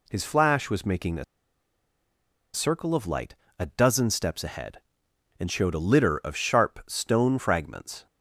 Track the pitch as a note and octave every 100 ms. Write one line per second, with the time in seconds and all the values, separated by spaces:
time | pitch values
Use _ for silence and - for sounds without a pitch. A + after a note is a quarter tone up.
0 | _ G2+ - D3+ D3+ C#3+ - G2 G2+ F2+
1 | F2+ E2 C2 _ _ _ _ _ _ _
2 | _ _ _ _ _ - - E3 E3 D#3+
3 | G2 C#2 B1 - _ - E2 - B2+ A#2+
4 | A#2 - F2+ - D#2 - A1 - _ _
5 | _ _ _ _ F2 - F#2 D#2+ E2+ D3
6 | G#2+ D2+ C#2+ - - B2 G#2+ - - -
7 | - A#2 B2 C3+ - F2 D2 G1+ - -
8 | _ _